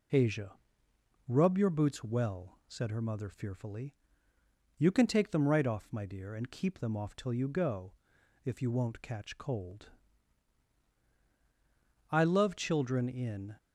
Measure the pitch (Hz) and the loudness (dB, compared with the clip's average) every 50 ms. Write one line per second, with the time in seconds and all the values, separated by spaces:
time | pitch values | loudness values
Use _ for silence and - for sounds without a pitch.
0 | _ _ - 139 123 113 101 113 101 98 - _ _ _ _ _ _ _ _ _ | _ _ 4 4 4 4 0 -4 -10 -12 -16 _ _ _ _ _ _ _ _ _
1 | _ _ _ _ _ - 120 135 165 190 185 190 202 196 165 151 151 143 - - | _ _ _ _ _ 0 4 6 6 6 6 4 2 2 4 4 2 2 2 -2
2 | - 107 113 120 120 107 98 90 90 90 - _ _ _ - - 127 107 107 117 | -6 -2 0 0 0 0 -4 -6 -12 -16 -20 _ _ _ -8 -6 -4 -4 -2 -4
3 | 113 113 110 104 107 98 - - - 101 95 - - 107 101 110 131 139 _ _ | -4 -4 -4 -6 -8 -10 -8 -8 -8 -8 -8 -8 -10 -10 -10 -10 -10 -12 _ _
4 | _ _ _ _ _ _ _ _ _ _ _ _ _ _ _ _ 143 180 190 - | _ _ _ _ _ _ _ _ _ _ _ _ _ _ _ _ 4 4 6 6
5 | 247 - - 214 202 - - 160 143 143 151 156 143 127 110 104 - _ - 110 | 4 6 4 2 2 2 2 2 4 4 4 4 4 2 -2 -4 -6 _ -8 -8
6 | 101 92 98 95 92 98 110 110 117 - - - - 190 - - - 113 107 104 | -6 -8 -8 -10 -10 -8 -8 -8 -8 -8 -8 -4 -4 -4 -4 -4 -4 -4 -2 -4
7 | 104 101 - - - 127 117 120 131 139 139 185 180 147 107 95 92 95 - _ | -4 -6 -10 -8 -6 -4 -2 -2 -2 -2 -2 -2 -2 -2 -2 -6 -10 -14 -20 _
8 | _ _ _ _ _ _ _ _ _ 131 113 - 131 120 117 127 123 117 110 - | _ _ _ _ _ _ _ _ _ -6 -4 -2 -2 0 0 0 0 -2 -4 -8
9 | - - 120 104 - - - - - - 131 104 90 90 95 107 - - - _ | -12 -10 -10 -10 -10 -12 -14 -10 -6 -6 -4 -4 -6 -10 -14 -16 -20 -20 -20 _
10 | _ _ _ _ _ _ _ _ _ _ _ _ _ _ _ _ _ _ _ _ | _ _ _ _ _ _ _ _ _ _ _ _ _ _ _ _ _ _ _ _
11 | _ _ _ _ _ _ _ _ _ _ _ _ _ _ _ _ _ _ _ _ | _ _ _ _ _ _ _ _ _ _ _ _ _ _ _ _ _ _ _ _
12 | _ _ - 156 165 165 180 196 208 208 180 - - - 165 151 135 120 131 127 | _ _ 2 2 4 4 4 4 4 2 0 -6 -2 0 2 2 2 2 0 0
13 | 123 127 127 127 123 117 104 98 98 101 107 _ _ _ | 0 -2 -4 -4 -4 -4 -4 -6 -8 -10 -12 _ _ _